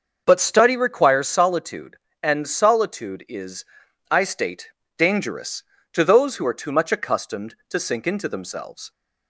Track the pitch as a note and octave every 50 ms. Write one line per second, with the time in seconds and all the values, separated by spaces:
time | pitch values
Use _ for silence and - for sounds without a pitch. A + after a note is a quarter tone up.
0 | _ _ _ _ _ - F3+ - - - - A3 A3+ A#3+ B3+ A#3+ B3 B3 - -
1 | E3+ C#3 C3+ C3+ C#3 - - F#3+ F3 F#3 F3+ D#3+ - - - D#2+ C#2 B1+ _ _
2 | _ _ _ _ - D#3 D3 D3 D3 C#3 - - G#3+ G#3+ A#3 A3+ G#3+ F#3 - -
3 | A#2 G2 F#2+ F2+ - - A#2+ G2 F#2+ F#2 F#2 - - _ _ - _ _ _ _
4 | _ _ D3+ F3 G3 F#3+ - - A2 F2 F2+ - - - _ _ _ _ _ -
5 | E3 F3+ G#3 G3+ - - D2 C2+ A#1 - - - _ _ _ _ _ _ _ -
6 | D#3+ D#3+ G3+ B3 C#4+ C#4 - - E3 B2 A2+ - - D#3 C#3 D#3 D#3+ - A3 -
7 | - - A#2+ G#2+ - _ A2 G2+ G#2 A2 - _ _ _ - F3 - - B2+ A2+
8 | A2+ E3 G3+ G3+ - D#3 - F#2+ F2+ - - E2 - - - - - - _ _
9 | _ _ _ _ _